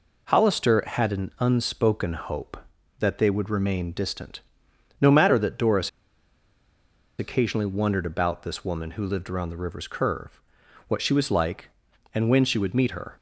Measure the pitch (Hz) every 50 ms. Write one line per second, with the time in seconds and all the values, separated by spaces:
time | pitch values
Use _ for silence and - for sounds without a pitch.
0 | _ _ _ _ _ - - 170 214 214 - - - 123 113 107 - - - -
1 | 117 104 101 98 95 - - - 123 123 123 120 - - - - 113 110 107 -
2 | - 87 82 80 - - 78 73 69 _ - - - - _ _ _ _ _ _
3 | 110 101 92 - 113 104 95 104 101 101 107 101 98 98 95 90 87 87 82 -
4 | 98 - - - - - - - _ _ _ _ _ _ _ _ _ _ _ _
5 | 139 143 143 147 170 - 143 113 104 95 - - 120 113 107 95 87 - _ _
6 | _ _ _ _ _ _ _ _ _ _ _ _ _ _ _ _ _ _ _ _
7 | _ _ _ - 104 - - 135 120 104 - 113 104 101 95 101 107 104 101 95
8 | 85 87 80 - 90 87 80 - - 85 82 - - 95 87 82 80 82 82 107
9 | 104 92 98 92 87 - 92 92 87 85 85 85 90 87 85 87 - - - -
10 | 135 113 80 62 - - _ _ _ _ _ _ _ _ _ - _ _ 110 -
11 | - - 139 143 135 - 104 85 80 82 95 - - - _ _ _ _ _ _
12 | _ _ _ 110 113 113 127 135 131 - - 110 98 92 101 127 131 117 - -
13 | - - - _